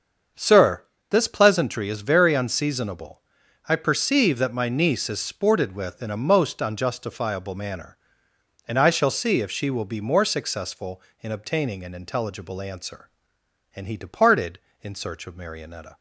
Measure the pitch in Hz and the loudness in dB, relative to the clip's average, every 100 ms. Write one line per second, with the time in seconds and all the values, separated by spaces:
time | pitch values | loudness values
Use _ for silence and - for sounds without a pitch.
0 | _ _ _ - - 208 117 87 _ _ | _ _ _ -10 8 8 8 2 _ _
1 | _ 214 233 - 208 180 127 - 101 107 | _ 0 0 6 6 6 -2 -2 -4 -4
2 | 104 165 175 143 123 - 147 127 107 87 | 2 4 4 2 0 -2 -4 -2 -6 -6
3 | - - _ _ _ _ - 160 - 143 | -12 -16 _ _ _ _ -4 0 0 0
4 | - 285 220 120 127 123 120 127 170 120 | 2 4 4 2 0 0 -2 2 0 0
5 | - 107 - - 202 214 117 92 92 - | -4 -6 -8 -2 2 2 0 -2 -6 -6
6 | 110 104 139 196 151 - 110 107 127 - | -6 -4 2 2 2 -4 -6 -2 -4 -4
7 | 117 - 113 95 98 95 101 92 - _ | -12 -6 -4 -4 -6 -8 -8 -8 -12 _
8 | _ _ _ _ _ _ - 120 151 165 | _ _ _ _ _ _ -4 4 4 4
9 | 139 - 233 175 101 - 139 127 104 110 | 0 0 0 0 -2 -4 -2 -2 -4 -4
10 | 107 165 208 - - 107 92 - 95 92 | 0 2 2 -2 -4 -6 -8 -8 -10 -10
11 | _ _ 113 107 - 160 139 95 90 90 | _ _ -8 -8 -4 -4 -4 -6 -10 -12
12 | 90 127 110 92 87 92 98 95 - - | -6 -4 -4 -8 -10 -8 -8 -10 -12 -16
13 | - _ _ _ _ _ _ - 98 104 | -20 _ _ _ _ _ _ -12 -8 -8
14 | 85 - 226 185 87 87 _ _ 104 101 | -10 4 4 4 0 -10 _ _ -12 -10
15 | 92 82 - 87 85 80 80 85 80 - | -10 -10 -14 -12 -12 -12 -14 -16 -18 -20